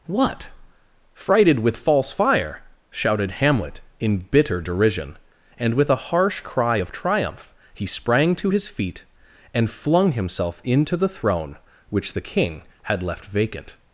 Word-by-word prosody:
"What! 230 +10 -1 0.6
Frighted 190 - +5
with 115 0 +1
false 140 -2 +2
fire!" - - +1 0.3
shouted 100 -3 -1
Hamlet 135 +2 0 0.2
in 105 -3 0
bitter 95 +3 +2
derision, 90 +5 -1 0.4
and 115 -1 0
with 145 +2 +3
a 130 -1 +1
harsh 185 +4 +1
cry 120 -3 0
of 95 -4 -2
triumph - - -3 0.2
he 100 - -7
sprang 130 - +3
to 195 - -1
his 205 +1 +1
feet, 95 -4 -7 0.5
and 115 -2 +1
flung 170 - +2
himself 90 - -3
into 150 +8 +2
the 190 +2 +1
throne 90 - -3 0.3
which - - -2
the - - -4
King 80 -4 -2 0.2
had 100 -3 -2
left 85 -2 -6
vacant. 105 +2 -4
115 Hz, 145 wpm, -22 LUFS, 100-155 Hz, 0.6 s, Frighted